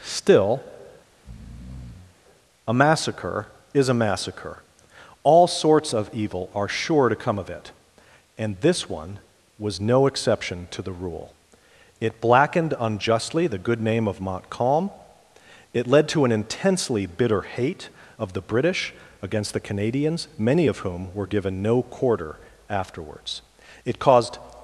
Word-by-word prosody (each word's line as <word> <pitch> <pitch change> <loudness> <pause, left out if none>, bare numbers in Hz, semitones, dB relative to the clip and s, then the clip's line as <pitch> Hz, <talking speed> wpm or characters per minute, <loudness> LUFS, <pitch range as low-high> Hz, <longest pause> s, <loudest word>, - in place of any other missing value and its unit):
Still, - - +4 2.1
a 110 - +1
massacre 145 +4 +2 0.2
is 140 -2 +3
a 130 - +4
massacre; 110 -5 -3 0.6
all 175 +2 +9
sorts 155 -3 +3
of 105 -1 -2
evil 100 -5 -6
are 100 -1 -2
sure 145 -7 +3
to 110 - 0
come 115 -3 -3
of 95 - -8
it; - - -14 0.7
and 105 -3 -5
this 170 -6 +2
one 95 +3 -11 0.4
was 105 -3 -5
no 125 +6 +4
exception 90 -8 -1
to - - -8
the 95 - -9
rule. 90 -1 -11 0.7
It 110 0 -4
blackened 145 +7 +4
unjustly 115 - 0
the 125 - -6
good 120 +5 -2
name 110 0 0
of 95 - -5
Montcalm. 120 - -1 0.8
It 120 +1 -2
led 150 +4 +6
to 150 -3 +3
an 125 - +2
intensely 115 - 0
bitter 110 +6 0
hate - - -5 0.3
of - - -7
the - - -6
British - - 0 0.3
against 105 -2 -4
the - - -2
Canadians, 140 +10 -2
many 135 +8 +3
of - - 0
whom 90 -1 -8
were 100 -1 -5
given 95 -1 -3
no 115 +4 +2
quarter 110 - -3 0.3
afterwards. - - -7 0.4
It - - -5
caused - - +5
115 Hz, 135 wpm, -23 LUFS, 100-140 Hz, 2.1 s, all